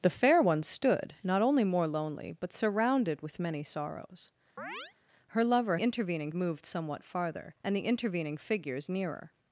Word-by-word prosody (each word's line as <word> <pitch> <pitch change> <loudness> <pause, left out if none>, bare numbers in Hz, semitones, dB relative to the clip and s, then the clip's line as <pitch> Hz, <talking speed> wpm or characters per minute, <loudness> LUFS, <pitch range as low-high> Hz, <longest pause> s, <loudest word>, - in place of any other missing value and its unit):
The 180 - +6
fair 295 - +6
one 155 - +3
stood, 255 - +2
not 190 +1 +2
only 260 +2 +5
more 180 -4 +2
lonely, 155 -1 -5
but 180 0 -7
surrounded 220 - +2
with 155 +2 -11
many 165 -4 -3
sorrows. 150 +5 -8 1.0
Her 230 +1 +2
lover 240 -7 +3
intervening 180 -9 -1
moved 170 -3 -3
somewhat 160 -5 -3
farther, 175 -4 -5
and 200 0 -1
the 195 - -1
intervening 185 -10 -1
figures 150 - -4
nearer. 185 -3 -5
180 Hz, 150 wpm, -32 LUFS, 155-225 Hz, 1.0 s, The